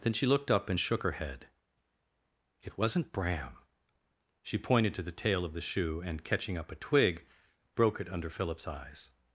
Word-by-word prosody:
Then 115 -2 +1
she 110 +5 +2
looked 140 +2 +4
up 100 - +3
and 90 -2 +2
shook - - +1
her - - +1
head. - - -8 1.2
It - - -13
wasn't 130 - +1
Bram! 90 -4 -3 0.8
She - - -2
pointed 115 -5 +4
to 95 - -4
the 85 0 -7
tail 95 -1 +1
of 80 - -6
the 85 - -6
shoe 85 -3 -2
and 85 -2 -6
catching 95 -6 -1
up 80 0 -8
a - - -10
twig - - +4 0.5
broke 110 -2 +4
it 90 - -6
under 85 -3 -5
Philip's 80 -1 -5
eyes. 75 -1 -10
90 Hz, 185 wpm, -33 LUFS, 80-110 Hz, 1.2 s, looked